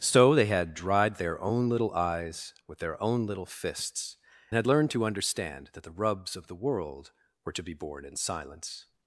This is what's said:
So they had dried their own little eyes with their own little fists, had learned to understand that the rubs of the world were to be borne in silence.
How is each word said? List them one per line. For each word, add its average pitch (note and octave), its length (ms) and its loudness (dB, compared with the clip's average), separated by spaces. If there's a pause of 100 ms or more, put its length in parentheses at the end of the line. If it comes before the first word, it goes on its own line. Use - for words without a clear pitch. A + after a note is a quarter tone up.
So B2+ 300 8
they B2 140 6
had F2+ 260 0
dried G2 440 2
their E2+ 220 -4
own A#2 300 0
little A#2 240 0
eyes E2+ 600 -2 (100)
with D#2+ 140 -14
their E2 220 -6
own A#2 260 0
little F#2+ 180 -6
fists, - 720 -8 (360)
had A2+ 140 2
learned D3 240 4
to A2+ 160 0
understand E2 680 -4
that - 120 -16
the E2 140 -14
rubs G2+ 380 -2
of F2 100 -14
the F2 140 -14
world E2 520 -4 (340)
were E2 80 -6
to - 80 -6
be E2+ 100 -8
borne D2 320 -10
in C#2+ 140 -14
silence. D#2+ 680 -8 (180)